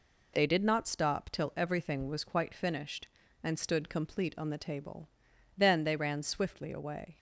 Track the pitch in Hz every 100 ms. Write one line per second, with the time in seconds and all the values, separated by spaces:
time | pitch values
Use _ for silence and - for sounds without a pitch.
0 | _ _ _ 160 147 175 208 226 - -
1 | 151 143 - - 147 - 175 175 - 139
2 | 135 151 - 170 165 - 180 147 147 -
3 | - _ _ _ 160 160 - 160 151 170
4 | 160 - 170 - 156 151 - 143 143 165
5 | 160 _ _ _ _ - 196 170 156 151
6 | 147 147 147 - 196 - - - 147 147
7 | - 160